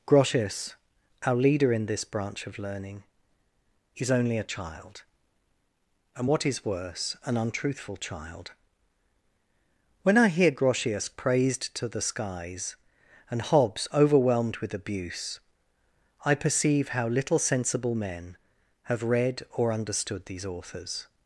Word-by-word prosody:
Grotius, 135 -7 +4 0.5
our 130 -2 +3
leader 140 +1 +5
in 110 -2 0
this 105 -1 -2
branch 100 -2 -7
of 100 - -11
learning, 100 0 -9 0.9
is 130 0 -2
only 120 -2 +2
a 105 - -5
child, - - -10 1.1
and 125 - -3
what 155 +4 +2
is 135 -5 -1
worse 90 -1 -4
an 120 - -1
untruthful 115 -1 -3
child. - - -10 1.5
When 195 +3 +6
I 235 -2 +9
hear 175 -2 +5
Grotius 130 -6 0
praised 130 0 0
to 120 - -3
the 110 -1 -7
skies 90 -3 -4 0.5
and - - -3
Hobbes - - +3
overwhelmed 125 -7 +5
with 110 -1 -7
abuse, 95 -3 -6 0.8
I 145 0 +5
perceive 145 -1 +2
how 120 -2 -1
little 135 +6 +2
sensible 125 -3 +1
men 90 -4 -7 0.5
have 120 -1 -2
read 120 +2 +1
or 120 -2 0
understood 105 -2 -3
these 95 -1 -9
authors. 90 -3 -8
120 Hz, 125 wpm, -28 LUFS, 100-135 Hz, 1.5 s, I